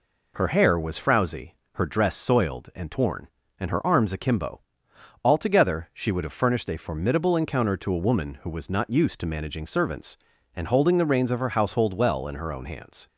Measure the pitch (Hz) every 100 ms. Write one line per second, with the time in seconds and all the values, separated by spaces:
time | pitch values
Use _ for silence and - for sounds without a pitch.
0 | _ _ _ - 90 180 160 85 80 -
1 | - 117 87 76 62 _ _ - 85 107
2 | 104 - - 123 82 64 - - 82 -
3 | 117 64 73 _ _ _ 90 90 175 160
4 | 104 95 131 110 69 - _ _ _ _
5 | - _ 123 151 214 190 113 80 82 -
6 | - 90 76 - 123 120 - 80 - 78
7 | 98 156 180 170 156 131 110 95 - 90
8 | 98 117 73 67 87 80 - 98 - 123
9 | 165 - 85 78 78 80 78 175 143 71
10 | - - _ _ _ - 80 127 151 180
11 | 160 131 123 120 127 113 104 - 110 92
12 | 120 69 69 71 80 67 67 85 - -
13 | -